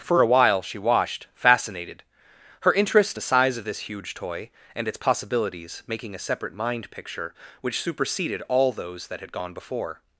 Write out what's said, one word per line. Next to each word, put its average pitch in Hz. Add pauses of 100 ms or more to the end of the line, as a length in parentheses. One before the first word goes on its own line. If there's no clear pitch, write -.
For 175
a 120
while 113
she -
watched, 104
fascinated, 92 (600)
her 180
interest 202
the -
size 127
of 110
this 104
huge 101
toy 92 (240)
and 113
its 107
possibilities 104
making 110
a 95
separate -
mind 117
picture - (260)
which 123
superseded 143
all 131
those 90
that 90
had 95
gone 90
before. 85 (200)